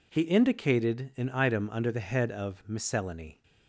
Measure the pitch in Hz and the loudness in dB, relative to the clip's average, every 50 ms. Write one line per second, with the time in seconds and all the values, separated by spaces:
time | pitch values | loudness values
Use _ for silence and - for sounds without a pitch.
0 | _ _ - 160 165 160 175 214 247 269 - - - 147 127 120 113 117 113 120 | _ _ -2 -2 2 4 4 4 6 4 2 0 2 2 2 4 2 0 0 -2
1 | 135 139 _ - 123 131 127 131 135 127 113 104 101 104 107 113 117 120 113 120 | -6 -10 _ -4 -4 -2 0 2 2 2 2 2 0 -2 -2 -2 -2 0 -2 -2
2 | 101 95 127 131 123 117 101 101 101 98 95 - - 101 107 110 - - - 113 | -4 0 0 0 0 0 -2 -6 -6 -6 -6 -10 -10 -8 -6 -6 -4 -2 -2 -2
3 | 95 92 85 82 80 78 - _ _ _ _ _ _ | -2 -4 -8 -10 -12 -14 -16 _ _ _ _ _ _